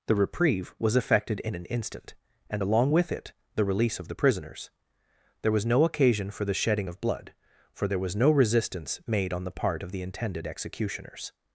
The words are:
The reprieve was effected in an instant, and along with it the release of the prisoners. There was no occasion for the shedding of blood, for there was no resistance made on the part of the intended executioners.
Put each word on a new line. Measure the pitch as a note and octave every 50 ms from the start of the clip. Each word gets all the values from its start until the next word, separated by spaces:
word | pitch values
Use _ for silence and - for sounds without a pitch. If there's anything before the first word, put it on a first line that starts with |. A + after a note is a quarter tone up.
| _
The | - A2+
reprieve | G2+ G2+ - - - F3 D#3+ A2 F#2 F2+ - _ _
was | A2+ G#2+ G#2+
effected | B2 - - A#2+ G#2 - - A2 G2
in | - B2+ G#2
an | F2 F2
instant, | - - A#2+ A2 - - - - - - _ _ _ _ _ _ _
and | G#2+ G#2
along | G2 G2 G#2+ A2+ B2+ C#3+
with | D3 E3+ F3 -
it | - - _ - _ _ _ _ _
the | G#2+ G#2
release | G2 F#2+ G#2 A#2+ A#2 - -
of | E2+
the | - -
prisoners. | - - C#3 A2 F#2 D2+ - - - - - _ _ _ _ _ _ _ _ _ _ _ _ _ _
There | - A2
was | G#2+ G#2+ G2+
no | A2+ A#2+ C3 D#3
occasion | D#3+ - - C#3 B2+ A2+ G#2 F#2+ G2
for | - - G#2
the | G2 F#2+
shedding | - - A2+ G#2+ G#2 F#2+
of | F2 F2 -
blood, | - A#2 E2 - - - - _ _ _ _ _ _ _
for | _ - G#2+
there | F#2+ G2 F2+
was | F#2+ F2+ F2+
no | G#2 A#2+ D3+
resistance | D#3 C#3 B2 G#2+ A2+ A#2 - - - F2 D#2 - - - -
made | - A2+ G#2 F#2+ F#2 F2
on | F2+ F#2
the | F#2
part | - - - G2 E2+ D2+ F#2+
of | F2+
the | G2 F#2+
intended | F#2 F#2 - - A#2 G#2+ F2 E2 D#2
executioners. | D#2 D#2+ - - - - - G#2+ G2 - - - - - - - - _ _ _ _